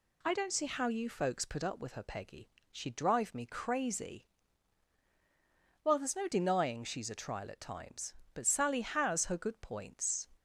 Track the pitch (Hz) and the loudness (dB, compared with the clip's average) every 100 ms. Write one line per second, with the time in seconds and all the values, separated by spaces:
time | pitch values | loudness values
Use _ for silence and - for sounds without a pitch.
0 | _ _ 330 359 392 - 294 - 247 226 | _ _ 0 0 0 0 -2 0 0 0
1 | 233 - 139 120 - 151 170 - 135 - | -2 0 0 0 -4 -2 -2 -2 -6 -6
2 | - 104 98 76 - _ _ - 139 120 | -6 -6 -8 -14 -18 _ _ -6 -6 2
3 | 160 240 214 247 240 - - 254 254 - | 4 4 2 -4 -6 -6 0 0 0 -2
4 | - - _ _ _ _ _ _ _ _ | -6 -10 _ _ _ _ _ _ _ _
5 | _ _ _ _ _ _ _ _ 311 294 | _ _ _ _ _ _ _ _ 4 4
6 | 269 381 392 196 180 185 147 117 120 127 | 4 0 2 4 6 6 4 0 -6 -6
7 | 113 110 - 104 104 - - 90 - - | -6 -6 -4 -4 -6 -10 -8 -8 -8 -10
8 | - - - - - - 285 269 214 202 | -10 -10 -12 -2 2 4 4 2 0 0
9 | 254 170 - 175 214 233 - 104 - - | 2 2 0 0 -2 -6 -8 -6 -8 -4
10 | - - - - | -2 -2 -6 -14